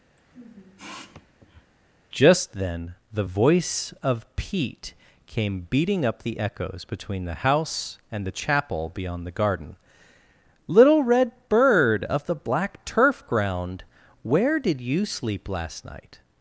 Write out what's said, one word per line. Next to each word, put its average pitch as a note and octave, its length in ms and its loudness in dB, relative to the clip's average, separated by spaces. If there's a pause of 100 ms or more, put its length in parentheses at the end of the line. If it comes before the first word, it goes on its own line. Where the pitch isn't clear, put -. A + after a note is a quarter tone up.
(2000)
Just E3 400 6
then F2 420 -6 (180)
the G#2 120 -2
voice A2+ 800 0
of B2 320 -2
Pete - 600 -6 (320)
came G2 440 -4
beating E3+ 340 0
up A2+ 200 -2
the A2+ 180 -6
echoes F#2 500 -6
between F#2+ 360 -6
the E2+ 100 -6
house - 640 -2 (140)
and G2+ 120 -6
the F#2 60 -4
chapel F#2 640 -4
beyond F2 320 -6
the F2 40 -8
garden F2 440 -2 (920)
"Little C#4 340 8
red A#3+ 300 2 (160)
bird F3 560 4
of - 200 -2
the F3 100 -2
black D3 500 -4
turf B3+ 420 2
ground, F#2 560 -2 (400)
Where G#3+ 340 2
did D#3 220 -2
you C3+ 260 -2
sleep - 440 -6
last E2+ 360 -6
night?" - 340 -16 (220)